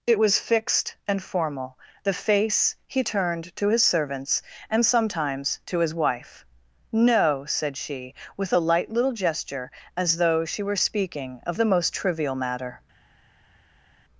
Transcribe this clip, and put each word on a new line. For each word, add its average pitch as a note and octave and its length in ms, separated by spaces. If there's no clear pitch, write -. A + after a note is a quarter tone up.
It A#3 100
was G#3 220
fixed - 560
and G3 140
formal, C#3+ 560
the G3 80
face G#3 640
he C4 160
turned F3 540
to G3+ 100
his A3+ 160
servants D3 580
and A#3 160
sometimes D#3 760
to - 140
his D#3+ 160
wife. C#3 500
"No," G3+ 540
said D3 320
she, C3 360
with G3 160
a F#3 60
light E3+ 320
little B3 220
gesture D#3 580
as F3 220
though E3 260
she - 180
were G3+ 140
speaking D3 680
of F3 140
the A3+ 80
most F3+ 280
trivial D#3 400
matter. B2+ 480